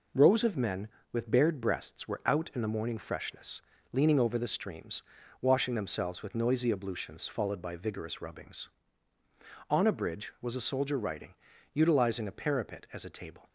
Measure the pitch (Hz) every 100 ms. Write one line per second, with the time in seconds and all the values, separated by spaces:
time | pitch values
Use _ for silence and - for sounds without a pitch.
0 | _ 135 151 220 233 160 113 95 107 _
1 | _ 120 110 123 156 151 113 78 - -
2 | - 98 - 147 160 127 110 110 117 110
3 | - 87 - - - - _ _ _ 131
4 | 156 147 117 117 120 - - 80 110 -
5 | _ - - - 131 127 - 120 98 -
6 | 90 92 98 117 117 127 120 98 95 90
7 | - 76 - - 101 101 87 87 104 98
8 | 82 - 82 80 - - - _ _ _
9 | _ _ _ _ - - - 151 214 131
10 | 95 90 - _ 120 120 - 135 139 143
11 | 101 78 80 - _ - _ 147 160 147
12 | 117 113 104 - 151 139 101 82 - 98
13 | 90 - 82 87 -